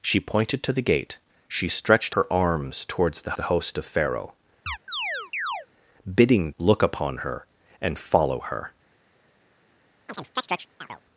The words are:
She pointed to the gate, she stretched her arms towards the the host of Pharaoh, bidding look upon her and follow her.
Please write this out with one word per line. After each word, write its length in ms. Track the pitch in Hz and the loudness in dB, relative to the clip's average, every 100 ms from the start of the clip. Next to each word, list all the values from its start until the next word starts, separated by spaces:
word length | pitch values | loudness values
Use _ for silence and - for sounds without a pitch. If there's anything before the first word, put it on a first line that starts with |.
She 180 | - 101 | 0 -2
pointed 440 | - 104 110 143 | 0 0 0 -2
to 100 | - | -2
the 80 | 131 | 0
gate, 380 | 123 76 - - _ _ _ | 2 0 0 -16 _ _ _
she 200 | - 87 | -4 -4
stretched 480 | - - 110 - | -4 4 4 4
her 200 | - - | 0 2
arms 520 | 90 87 82 69 - - | 2 2 2 -4 -8 -8
towards 360 | - 85 - | 0 0 0
the 140 | - | -8
the 140 | - - | -6 0
host 300 | 87 - - | 0 0 -6
of 60 | |
Pharaoh, 500 | - - 73 60 50 _ _ _ - 932 1077 1077 807 605 - - - 880 - _ _ _ | -4 0 0 -2 -8 _ _ _ -12 -12 -8 -6 -6 -8 -8 -8 -6 -8 -12 _ _ _
bidding 480 | 95 92 120 113 80 - | -2 4 6 6 2 0
look 240 | 87 104 | 4 4
upon 360 | 90 - 71 65 | 4 0 -4 -4
her 280 | 71 60 - _ _ _ | -8 -8 -14 _ _ _
and 160 | 90 73 | -6 -6
follow 440 | - 90 73 62 | 2 4 4 -2
her. 320 | - 57 - _ _ _ _ _ _ _ _ _ _ _ _ _ - 202 151 - - - - _ 131 - _ | -4 -8 -8 _ _ _ _ _ _ _ _ _ _ _ _ _ -14 -12 -6 -8 -4 -6 -6 _ -16 -16 _